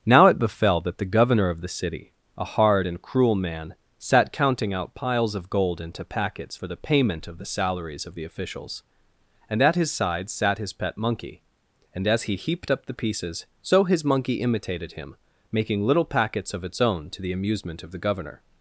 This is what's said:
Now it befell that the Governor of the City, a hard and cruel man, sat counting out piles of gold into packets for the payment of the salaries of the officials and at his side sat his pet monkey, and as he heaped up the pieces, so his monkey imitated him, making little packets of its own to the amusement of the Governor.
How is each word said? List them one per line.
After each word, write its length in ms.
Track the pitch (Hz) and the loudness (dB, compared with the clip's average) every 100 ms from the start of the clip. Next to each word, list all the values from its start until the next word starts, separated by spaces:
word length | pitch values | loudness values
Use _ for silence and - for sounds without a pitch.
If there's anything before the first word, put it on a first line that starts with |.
Now 220 | 110 127 185 | 8 10 10
it 120 | 131 | 6
befell 420 | 113 - 104 87 | -2 2 2 2
that 160 | 87 - | -2 -4
the 80 | |
Governor 440 | 95 110 123 117 92 | 0 4 6 4 2
of 120 | 82 | -2
the 60 | 82 | -8
City, 460 | - 85 80 - _ _ - | -6 -6 -6 -14 _ _ -10
a 60 | |
hard 440 | 92 - 107 98 90 | -6 4 4 4 0
and 160 | 87 | -6
cruel 340 | - 131 123 101 | -2 2 4 4
man, 380 | 90 82 80 - _ _ | 0 -4 -10 -14 _ _
sat 340 | - 127 123 | 2 2 2
counting 400 | - 139 127 104 | 0 0 0 -2
out 220 | 92 85 | -2 -6
piles 420 | - 127 120 113 104 | -6 -2 0 0 -2
of 140 | 87 | -2
gold 320 | 101 92 85 | 0 0 -2
into 240 | 82 82 87 | -8 -10 -8
packets 500 | - 101 - - | -4 -4 -6 -12
for 140 | - 90 | -10 -10
the 100 | 85 | -10
payment 500 | - 147 120 82 90 | 0 2 2 -2 -8
of 120 | 85 | -12
the 80 | 101 | -8
salaries 580 | - 92 92 82 73 | -2 -2 -2 -6 -10
of 80 | - | -10
the 120 | 85 | -10
officials 580 | 80 - 90 - - - _ _ _ _ _ _ _ | -10 -8 -10 -10 -12 -16 _ _ _ _ _ _ _
and 140 | 113 | 2
at 140 | 143 170 | 4 4
his 160 | 156 | -2
side 360 | - 95 85 98 | -2 -2 -2 -6
sat 300 | - 101 101 | 0 0 0
his 140 | 101 | -6
pet 240 | - 90 - | -6 -6 -2
monkey, 440 | 113 113 - - _ _ _ _ _ | -2 -2 -8 -16 _ _ _ _ _
and 120 | 92 | -4
as 180 | 95 113 | 0 0
he 120 | - | 0
heaped 340 | 95 - 170 - | -4 -4 -4 -2
up 180 | 135 - | -4 -4
the 60 | |
pieces, 520 | 127 110 104 87 82 - _ | -4 -4 -4 -6 -8 -14 _
so 220 | - 185 | 4 4
his 180 | 185 175 | 4 2
monkey 380 | 147 135 131 120 | 2 0 0 -2
imitated 540 | 120 110 - 87 82 | 0 0 -2 -6 -8
him, 200 | - 73 - _ _ _ | -10 -14 -16 _ _ _
making 320 | 113 110 104 | -2 0 0
little 180 | 104 156 | 4 2
packets 500 | 160 131 110 104 - | 2 0 0 -4 -6
of 120 | 92 | -8
its 160 | 90 - | -8 0
own 280 | 120 90 73 | 0 0 -6
to 120 | - | -8
the 100 | 92 | -6
amusement 500 | 92 98 107 90 80 | -2 -2 -2 -4 -10
of 120 | 87 | -12
the 60 | 90 | -6
Governor. 420 | 104 98 73 - _ _ | -4 -4 -6 -14 _ _